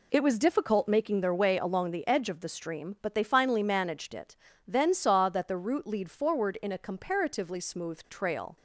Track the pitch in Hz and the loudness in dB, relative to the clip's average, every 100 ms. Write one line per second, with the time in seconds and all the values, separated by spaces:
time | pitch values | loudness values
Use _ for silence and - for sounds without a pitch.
0 | _ 285 285 220 311 - - 208 - 214 | _ 4 4 4 4 2 4 2 4 0
1 | 220 202 180 175 202 190 175 185 180 170 | 2 0 0 2 2 2 0 0 -2 -4
2 | - 269 220 165 175 - 160 165 160 202 | 0 0 0 -6 -8 -8 -8 -8 -8 -8
3 | 214 214 208 262 262 226 208 196 180 151 | -4 -2 2 2 4 2 2 0 0 -4
4 | - 107 - - - _ - 226 320 370 | -10 -12 -14 -20 -20 _ -4 0 2 2
5 | 240 190 185 180 - 185 190 285 - 208 | 4 4 4 0 -2 -4 -2 -4 -4 -6
6 | 180 - 294 311 202 180 202 185 - 190 | -6 -2 -2 0 -2 -2 -6 -6 -8 -10
7 | - 392 330 - 175 180 - 175 170 165 | -4 -2 0 -4 -6 -6 -8 -6 -6 -8
8 | - - 185 135 90 - | -14 -6 -4 -2 -6 -12